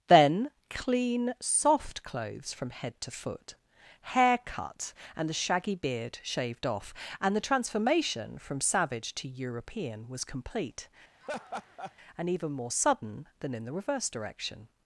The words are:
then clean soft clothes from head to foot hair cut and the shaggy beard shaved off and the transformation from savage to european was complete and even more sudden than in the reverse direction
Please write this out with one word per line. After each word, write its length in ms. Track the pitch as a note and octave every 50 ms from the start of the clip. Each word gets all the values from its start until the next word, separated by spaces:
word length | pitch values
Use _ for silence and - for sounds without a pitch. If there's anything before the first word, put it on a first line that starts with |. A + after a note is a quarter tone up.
| _
then 440 | - F3+ D#3+ D3 C#3+ D#3+ G3 B3 D4 _ _ _ _
clean 640 | - - - C4 B3 B3 B3 B3 A#3+ A#3+ A#3+ A#3+ B3 _
soft 640 | - - - - - D4 D#4 C4 - - - - -
clothes 500 | - - A#2+ A2+ G#2 G#2 A2+ C3+ - -
from 160 | - C3+ B2
head 300 | - - - A#2+ - _
to 100 | - -
foot 440 | - - - B2+ - - _ - - _ _ _ _ _ - - - _
hair 360 | - - - B3+ B3+ B3 B3 A#3+ _
cut 480 | - - - E2 - - - - - - - - - -
and 140 | - D#3+ D#3
the 40 | D#3+
shaggy 420 | - - - F3+ F3+ - G#3+ G3
beard 440 | F3 - C3+ B2+ A#2 A2+ A#2+ - - -
shaved 420 | - - D3+ B2+ A#2+ A#2+ _ -
off 280 | C3 A2 G2 - - - - - - - -
and 160 | - G3 G3+
the 60 | G#3+
transformation 960 | - - C#4 C4 A#3 - - G#3+ G#3+ B3 D#4+ F4 - - - A#2 G#2+ A2 B2
from 240 | C#3 - - C#3 C3+
savage 520 | - - - G3 F3 C3+ B2+ A#2 - - -
to 120 | - -
european 800 | C3+ B2+ B2+ C3 B2 A#2+ A#2+ - - - A3+ F3+ B2 A2 G#2+ A2+
was 160 | A#2+ B2+ B2 -
complete 640 | - - C3 - - - A#3+ E3+ A2+ - - - - _ - - - _ _ - - D4 A3+ - - - A3 - _ - - F3+ F#3 _ - - - -
and 120 | - E3+ F3
even 220 | F3+ E3+ E3+ D3+
more 200 | C#3+ C3+ A#2+ A#2+
sudden 580 | - - - D4 C#4+ - - G#2+ G#2 B2 D3+ _ _ _
than 140 | - C#3 B2
in 120 | A2 A2+
the 80 | A#2+ C#3+
reverse 360 | F#3 G3+ - C#4+ B3+ - -
direction 600 | - A#2+ G#2+ F#2+ - - - - - A2 A2 - _ _ _